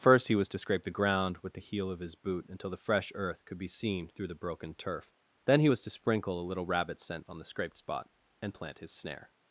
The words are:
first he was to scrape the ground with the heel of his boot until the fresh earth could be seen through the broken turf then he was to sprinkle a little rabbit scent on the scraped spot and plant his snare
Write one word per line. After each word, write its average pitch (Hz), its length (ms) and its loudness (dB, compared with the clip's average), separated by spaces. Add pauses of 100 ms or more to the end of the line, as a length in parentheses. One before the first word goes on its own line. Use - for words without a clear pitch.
first 127 280 8
he 113 60 6
was 98 140 2
to - 80 -4
scrape 95 260 0
the 92 140 -6
ground 95 460 2
with 95 100 -10
the 92 80 -12
heel 95 300 -4
of 87 80 -6
his 85 160 -10
boot 92 340 -4
until 92 220 -8
the 90 60 -6
fresh - 400 0
earth 92 280 -4
could 95 140 -12
be 90 100 -8
seen 95 400 -4
through 95 200 -8
the 85 180 -10
broken 82 280 -8
turf - 380 -8 (320)
then 143 160 6
he 151 80 6
was 135 160 6
to - 100 -8
sprinkle 101 480 0
a 87 60 -6
little 90 220 -4
rabbit 85 340 -2
scent 80 260 -8
on 82 120 -14
the 78 60 -12
scraped - 340 -8
spot - 320 -8 (320)
and 104 100 -6
plant 76 240 -12
his - 140 -14
snare - 400 -12 (200)